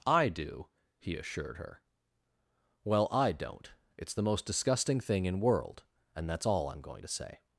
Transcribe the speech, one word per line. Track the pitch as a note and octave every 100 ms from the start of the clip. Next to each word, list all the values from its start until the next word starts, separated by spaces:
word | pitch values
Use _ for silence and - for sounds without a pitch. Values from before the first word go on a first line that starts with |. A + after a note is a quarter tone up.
"I | - E3 C3+
do," | E2 D2+ B1 - _ _ _
he | F#2+
assured | E2 - - D2 -
her. | - - _ _ _ _ _ _ _ _ _ _
"Well, | G#2 G#2+ G#2+
I | B2+ B2+
don't! | D2+ C2+ G1+ - - _ -
It's | -
the | -
most | G#2+ G#2
disgusting | - G2+ - B2+ - C3+
thing | - G2
in | F#2 F#2+
world, | A#2 F#2+ - - _ _ _
and | - E2
that's | D#2+
all | A2+ F#2+ C#2
I'm | C2+
going | C#2 A1
to | -
say. | - G1+ G#1 _